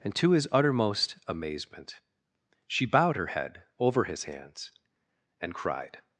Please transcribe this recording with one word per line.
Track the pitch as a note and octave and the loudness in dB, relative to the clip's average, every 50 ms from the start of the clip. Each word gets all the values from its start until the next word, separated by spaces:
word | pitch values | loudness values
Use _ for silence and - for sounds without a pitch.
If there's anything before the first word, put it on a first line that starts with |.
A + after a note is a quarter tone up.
| - | -6
And | G#2 - | -4 -2
to | - E3 F3 | 2 4 6
his | F3+ D#3 C#3 - | 6 4 4 4
uttermost | - C3+ C#3+ D3 C3+ A#2+ A2+ G#2 G2+ - - - - - _ | 2 4 4 4 4 2 2 2 2 0 -2 -4 -4 -12 _
amazement | - E2+ E2 D#2+ D#2 D2+ D2 - _ - - - - - - _ _ _ _ _ _ _ _ _ _ _ _ _ | -8 -8 -6 -6 -6 -6 -8 -10 _ -16 -20 -18 -18 -20 -20 _ _ _ _ _ _ _ _ _ _ _ _ _
she | _ - - C3+ | _ -2 -2 0
bowed | G#2+ - C3+ E3 F3 D#3 | 4 4 4 4 4 0
her | G2 E2+ | -2 -4
head | - - D2 C#2 - - - - _ _ | -4 -4 -4 -6 -6 -10 -16 -20 _ _
over | _ B2 B2+ B2 C3 G2 | _ 0 2 2 2 0
his | - E2 - - | 0 -4 -8 -8
hands | D#2 C#2+ C#2+ C2+ C#2+ _ - - - _ _ _ _ _ _ _ _ _ _ _ _ _ _ | -10 -12 -12 -14 -16 _ -18 -18 -18 _ _ _ _ _ _ _ _ _ _ _ _ _ _
and | - E2+ D#2 | -10 -8 -8
cried. | - - F2+ C2+ C2+ C2 - - - _ _ _ | -4 -4 -4 -4 -4 -8 -12 -16 -20 _ _ _